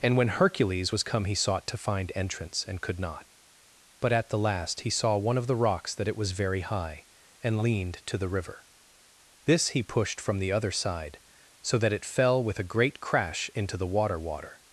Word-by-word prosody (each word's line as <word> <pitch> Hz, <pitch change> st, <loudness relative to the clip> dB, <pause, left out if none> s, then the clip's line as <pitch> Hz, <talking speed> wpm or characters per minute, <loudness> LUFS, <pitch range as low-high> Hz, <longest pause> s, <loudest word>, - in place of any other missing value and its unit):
And 125 Hz, +1 st, +5 dB
when 125 Hz, -2 st, +5 dB
Hercules 105 Hz, -, +3 dB
was 110 Hz, -, +2 dB
come 110 Hz, -4 st, -1 dB
he 100 Hz, +1 st, -1 dB
sought -, -, +1 dB
to -, -, -2 dB
find 95 Hz, -3 st, -3 dB
entrance 95 Hz, -1 st, -3 dB
and 95 Hz, -2 st, -7 dB
could 90 Hz, -, -5 dB
not; 85 Hz, -3 st, -7 dB, 0.7 s
but 125 Hz, -, +2 dB
at 115 Hz, -1 st, +3 dB
the 110 Hz, -, -1 dB
last 105 Hz, -6 st, 0 dB
he 115 Hz, -, -3 dB
saw 110 Hz, -1 st, +3 dB
one 115 Hz, +5 st, +1 dB
of 125 Hz, 0 st, -1 dB
the 130 Hz, -, +3 dB
rocks 105 Hz, -7 st, +1 dB
that 105 Hz, +1 st, -3 dB
it 110 Hz, -, -2 dB
was 105 Hz, -3 st, -1 dB
very 95 Hz, 0 st, -1 dB
high 80 Hz, -4 st, -6 dB, 0.4 s
and 110 Hz, -2 st, +1 dB
leaned 100 Hz, -7 st, -1 dB
to -, -, -2 dB
the 95 Hz, -2 st, -3 dB
river. 95 Hz, -2 st, -5 dB, 0.8 s
This -, -, +6 dB
he -, -, 0 dB
pushed -, -, -1 dB
from 105 Hz, -2 st, -1 dB
the 95 Hz, 0 st, -1 dB
other 105 Hz, -1 st, +1 dB
side, 90 Hz, -3 st, -3 dB, 0.4 s
so 125 Hz, -, +2 dB
that 110 Hz, -1 st, +3 dB
it 105 Hz, -, -2 dB
fell 130 Hz, -1 st, +4 dB
with 110 Hz, -1 st, -3 dB
a 95 Hz, -, -5 dB
great 120 Hz, +5 st, +2 dB
crash -, -, 0 dB
into 100 Hz, -4 st, -3 dB
the 95 Hz, 0 st, -3 dB
water 100 Hz, -2 st, +1 dB
water. 80 Hz, -3 st, -9 dB
105 Hz, 210 wpm, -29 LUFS, 95-115 Hz, 0.8 s, This